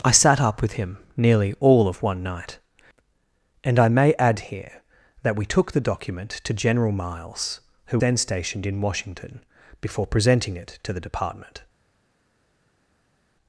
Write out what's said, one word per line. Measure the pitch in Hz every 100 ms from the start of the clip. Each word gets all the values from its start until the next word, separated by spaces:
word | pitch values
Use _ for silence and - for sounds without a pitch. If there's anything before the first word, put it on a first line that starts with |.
I | 131
sat | - 156 135
up | 123 -
with | 110
him | - 92 95 _
nearly | - 117 110 98 -
all | 135 127 98
of | 87
one | 107 92
night; | 92 87 - - _ _ _ _ _ _ _ _ _ _
and | 131 123
I | 113
may | 120 143 -
add | 123 107 -
here | 98 - - _ _ _ -
that | 120 107
we |
took | 101 - 185
the | 151
document | 117 98 - 90 101 - -
to |
General | 110 117 120 110
Miles | 98 87 82 82 - - - _ _ -
who | 120
then | 123 123
stationed | - 95 85 101 98
in | 98
Washington, | 101 92 101 87 - - _ _ _ -
before | - - 98
presenting | 113 113 123 110 90
it | - -
to | -
the | 90
Department. | 87 - 90 - - - _ _ _ _ _ _ _ _ _ _ _ _ _ _ _ _ _ _